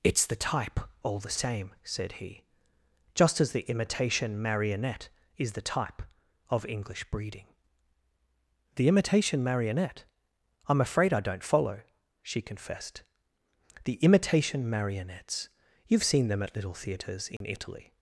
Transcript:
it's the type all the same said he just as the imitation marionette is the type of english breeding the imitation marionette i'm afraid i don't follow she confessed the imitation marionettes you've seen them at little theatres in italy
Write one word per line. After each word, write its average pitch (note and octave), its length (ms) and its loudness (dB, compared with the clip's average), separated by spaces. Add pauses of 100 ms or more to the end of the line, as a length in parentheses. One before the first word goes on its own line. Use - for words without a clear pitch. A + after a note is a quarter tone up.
it's - 220 4
the - 100 -4
type - 440 -2 (240)
all G#2 160 -4
the G2+ 180 -6
same G#2 460 -4
said F#2 300 -6
he F#2+ 300 -14 (720)
just E3 260 6
as C#3 100 4
the - 160 -4
imitation A2+ 720 -2
marionette G#2+ 680 -2 (260)
is A#2 180 -4
the - 80 -6
type - 420 -4 (460)
of A#2 160 0
english G#2 440 -8
breeding G#2 380 -8 (1300)
the B2+ 120 4
imitation F#3+ 560 4
marionette B2+ 600 -2 (640)
i'm C#3+ 120 4
afraid F3 320 4
i A2+ 80 2
don't F#2+ 240 -4
follow A#2+ 380 2 (400)
she - 200 -4
confessed - 600 -12 (800)
the B2 120 -2
imitation D#3 760 4
marionettes G2 800 -6 (380)
you've A3+ 180 4
seen B2+ 240 4
them G2+ 140 0
at G2 120 -4
little G2 200 -6
theatres F#2+ 540 -8
in - 160 -10
italy - 480 -10 (100)